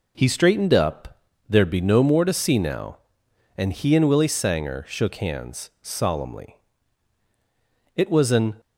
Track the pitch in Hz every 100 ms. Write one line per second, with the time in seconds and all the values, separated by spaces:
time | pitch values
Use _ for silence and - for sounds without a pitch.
0 | _ - 131 - 175 208 196 113 78 -
1 | - - _ _ _ 107 92 90 95 110
2 | 139 156 175 175 - 123 80 62 50 -
3 | _ _ _ _ _ - 98 95 139 160
4 | 151 143 156 - 104 82 73 65 - -
5 | 107 - 92 69 62 - - _ - -
6 | 101 78 65 55 60 _ _ _ _ _
7 | _ _ _ _ _ _ _ _ _ -
8 | 190 160 127 117 110 107 _